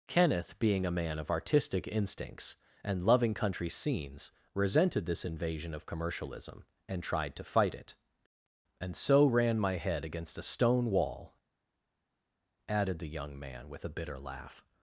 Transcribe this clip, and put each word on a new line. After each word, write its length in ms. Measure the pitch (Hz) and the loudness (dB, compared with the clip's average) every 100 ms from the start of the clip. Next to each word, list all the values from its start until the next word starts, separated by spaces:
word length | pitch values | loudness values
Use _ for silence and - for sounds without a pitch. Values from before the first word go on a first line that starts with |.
| - | 0
Kenneth, 500 | 170 175 90 - - | 4 4 4 -2 0
being 260 | 110 95 | 2 4
a 60 | 90 | 2
man 280 | 87 82 78 | 0 0 -2
of 100 | 78 | 0
artistic 580 | 82 - 147 - 95 - | -2 2 2 2 -2 -2
instincts 680 | 107 101 - - - - - _ _ | -2 -2 -4 -8 -6 -8 -8 _ _
and 220 | 104 92 92 | -4 0 4
loving 280 | 123 117 | 6 4
country 360 | 104 104 - 87 | 0 -2 0 -4
scenes, 640 | - 151 107 71 71 - _ _ | -2 -2 -2 -4 -10 -14 _ _
resented 520 | 98 98 120 185 110 85 | 0 2 4 2 0 0
this 200 | 82 87 | -2 -2
invasion 480 | 80 82 80 82 | -2 -4 -4 -6
of 120 | 76 - | -8 -6
commercialism 800 | 82 85 - 73 58 - - - _ - | -6 -4 -4 -8 -8 -12 -16 -20 _ -6
and 160 | 92 | -6
tried 320 | - 85 73 - | -2 -2 -4 -8
to 80 | |
fight 320 | - 113 101 71 | 0 2 2 0
it." 200 | - - _ _ _ _ _ _ _ _ | -12 -18 _ _ _ _ _ _ _ _
"And 160 | 92 90 | -8 -4
so 300 | - 139 147 | 4 6 6
ran 340 | 120 120 113 | 6 4 2
my 180 | 98 92 | 2 0
head 280 | 95 80 80 | 0 -2 -4
against 320 | 85 82 - | -6 -6 -6
a 60 | |
stone 500 | - - 120 123 120 | -4 2 4 4 4
wall," 420 | 95 69 58 - _ _ _ _ _ _ _ _ _ _ _ _ _ - | 2 2 -4 -14 _ _ _ _ _ _ _ _ _ _ _ _ _ -2
added 300 | 107 95 87 | 0 0 -2
the 100 | 80 | -6
young 320 | 76 73 69 | -6 -6 -8
man, 300 | 69 64 73 | -10 -12 -12
with 160 | 71 85 | -8 -8
a 40 | |
bitter 280 | 76 78 67 | -6 -6 -8
laugh. 460 | 69 67 - - _ _ | -8 -10 -12 -18 _ _